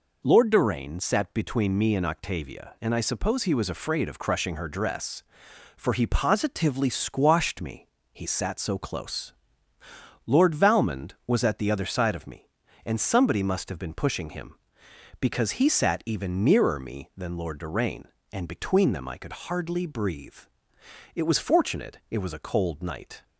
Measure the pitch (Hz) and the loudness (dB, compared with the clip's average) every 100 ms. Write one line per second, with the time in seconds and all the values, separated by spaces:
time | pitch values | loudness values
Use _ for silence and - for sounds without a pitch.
0 | _ _ 127 196 233 208 120 76 67 87 | _ _ 6 6 8 6 6 2 -4 -6
1 | - 113 98 113 - 120 101 98 110 101 | 0 0 2 -2 0 2 2 4 4 2
2 | 85 78 - 90 69 - - - 113 117 | 0 -2 -4 -4 -4 -10 -16 -6 -2 -2
3 | 117 120 202 254 190 131 95 85 - 156 | -2 0 0 0 0 0 0 -4 -2 -2
4 | 85 69 - 90 92 80 82 85 101 - | -2 -4 -2 -2 -2 -4 -6 -2 -4 -4
5 | - - _ - - - - _ - 113 | -10 -12 _ -20 -20 -20 -20 _ -2 0
6 | 113 - 143 202 294 - 156 131 135 - | 2 2 4 2 0 0 0 2 -2 -2
7 | - - 147 165 - - - - _ _ | -6 2 4 4 0 -4 -8 -10 _ _
8 | _ - - - 95 - - 98 - 73 | _ -12 -6 -4 -4 -4 -4 -4 -4 -8
9 | - - - _ _ _ _ _ - - | -6 -10 -10 _ _ _ _ _ -20 -20
10 | - - - 139 180 151 196 226 104 65 | -20 -16 2 6 6 6 4 6 2 -2
11 | 78 - - 120 117 - 104 104 92 - | -10 -12 -2 2 2 0 0 0 -2 0
12 | 113 87 - 60 _ _ _ - - 110 | 0 -2 -10 -18 _ _ _ -14 -4 -2
13 | - 240 254 113 95 92 - 85 85 - | 2 2 4 2 0 -2 -4 -8 -8 -2
14 | 143 - 76 - 53 - _ _ - - | -2 -2 -8 -10 -14 -20 _ _ -20 -20
15 | - - 123 - 110 - 262 - 92 87 | -20 -4 -2 0 -2 2 2 4 0 0
16 | - 104 92 92 113 220 151 73 65 67 | -4 -4 -2 0 4 4 4 0 -6 -12
17 | 67 - 90 87 82 76 80 95 117 60 | -14 -10 -8 -4 -6 -6 -4 -2 -2 -4
18 | - _ _ - 87 85 - 190 175 78 | -14 _ _ -8 -8 -8 0 2 4 0
19 | 64 65 - - - 180 165 175 175 117 | -6 -10 -12 -12 -8 -6 -4 -4 -4 -2
20 | 104 82 - - - _ _ _ - - | -2 -2 -12 -20 -20 _ _ _ -20 -20
21 | - - 160 160 - 330 - 78 58 - | -10 -2 0 0 4 2 2 -6 -8 -14
22 | _ 113 92 76 - 110 92 71 87 64 | _ -4 -4 -6 -2 0 0 -2 -6 -6
23 | - - _ | -12 -20 _